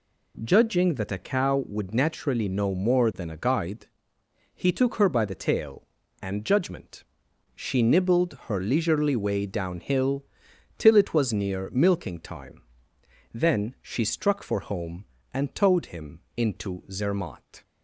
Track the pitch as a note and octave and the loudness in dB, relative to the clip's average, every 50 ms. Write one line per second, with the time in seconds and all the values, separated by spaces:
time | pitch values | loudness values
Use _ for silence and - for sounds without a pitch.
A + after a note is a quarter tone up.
0 | _ _ _ _ _ _ _ A#2 A#2 A2+ F3 G#3+ A#3+ G#3+ - F3 F#3 F3+ D3+ A#2 | _ _ _ _ _ _ _ -12 0 4 4 4 4 4 2 2 2 2 2 0
1 | G#2 - G2+ F#2 _ - - C3 C3 C#3 C#3 C#3 C3 - G#2 G#2+ G2+ F#2 G#2 A#2 | -2 -4 -4 -8 _ -4 -2 0 0 2 0 0 -2 -2 -4 -4 -4 -2 0 0
2 | C#3 D#3+ D#3+ - - C#3+ C3 A#2 G#2+ G2 F#2+ G2+ G2+ G2 F#2+ F#2 G2 A2+ B2+ B2+ | 0 0 -2 -2 -4 -2 0 0 0 0 0 0 0 0 0 0 0 2 2 4
3 | A#2+ A2+ G#2 - F2 E2 D#2+ D#2+ - B2 C3 A2+ F2 F2 A2 - - _ _ _ | 2 2 0 -2 -8 -8 -8 -4 -2 0 0 0 -2 -6 -8 -10 -14 _ _ _
4 | _ _ _ _ _ _ _ _ _ _ _ _ - F3+ F3+ - B3+ A#3+ - - | _ _ _ _ _ _ _ _ _ _ _ _ 0 0 2 2 0 0 4 2
5 | G#3 F3+ B2 A#2+ G#2+ G#2 F#2 - - - C3 F2 D2+ C#2+ C#2 - _ _ _ _ | 2 2 4 0 0 0 -4 -4 -2 0 0 0 -2 -6 -12 -16 _ _ _ _
6 | _ _ _ _ - F#2+ G2 G#2 G#2+ - G3 G#3 F3 - F2+ C#2 - _ - - | _ _ _ _ -6 -4 -4 -4 0 2 0 0 0 -2 -10 -12 -12 _ -20 -20
7 | _ _ _ _ _ _ _ _ _ _ _ - - - - B2+ A#2 A2+ C3+ F#3 | _ _ _ _ _ _ _ _ _ _ _ -14 -8 -2 0 2 4 4 4 4
8 | F#3 F3+ F3+ F3 F3+ F3 - - - - G#2+ F#2 F#2 G#2 C3 E3 D#3+ E3 D#3+ D3 | 4 2 2 2 2 -2 -6 -16 -6 -4 -4 -2 0 0 0 0 2 0 0 0
9 | D3+ D3 C3+ A2 G2+ G2+ G2+ G2+ G2+ G2 G2+ G#2 F#2+ F#2 F#2 F2 - - C#3 C3 | 0 0 -2 0 -2 -2 0 -2 -2 -2 -4 -4 -4 -4 -6 -8 -4 -2 0 0
10 | C3 C3+ C#3 C#3 - _ _ _ _ - - _ _ _ _ _ - A3 A3+ G#3 | 0 0 -2 -4 -8 _ _ _ _ -20 -20 _ _ _ _ _ 6 8 8 8
11 | G3+ - - D#3 C#3 A#2+ A2 G#2 G2+ G2 F#2+ F#2+ F#2+ F2+ - B2 D3+ F#3+ F3+ F3+ | 4 4 0 0 0 2 0 -2 0 -2 -2 -4 -6 -2 0 2 4 4 4 2
12 | - G2+ F2 E2 - - E2+ C#2+ C2+ C2 - - _ _ _ _ _ _ _ _ | -2 -8 -8 -8 -10 -12 -12 -12 -12 -16 -18 -20 _ _ _ _ _ _ _ _
13 | _ _ _ _ _ _ - A2+ D3+ E3+ C#3 G#2 G#2 A#2+ - _ _ - - - | _ _ _ _ _ _ -4 0 2 2 2 2 0 -2 -6 _ _ -6 -2 -2
14 | A2 - - - - G3+ - - - - A#2 G2 - - G2+ F2 E2+ E2 E2+ F2+ | -2 -2 -2 -2 0 -2 0 -2 -4 -4 -4 -4 -2 -4 -4 -4 -4 -6 -8 -10
15 | - _ _ _ _ _ - C3 D3 C#3 _ - G3+ G3 F#3 F3 - - - E2 | -12 _ _ _ _ _ -4 -4 -4 -4 _ 2 2 4 4 2 0 -6 -12 -12
16 | D#2 D2 D#2 E2+ _ _ _ - A#2+ A2 F#2+ - - G2+ F#2 F2+ - - G2 F#2 | -10 -12 -14 -16 _ _ _ -2 0 0 -2 -4 -6 -6 -6 -6 -10 -12 -6 -4
17 | G#2 G2+ G2+ G2+ F#2 D#2 B1+ - _ _ - - _ _ _ _ | -2 -2 -2 -2 -4 -6 -8 -14 _ _ -20 -20 _ _ _ _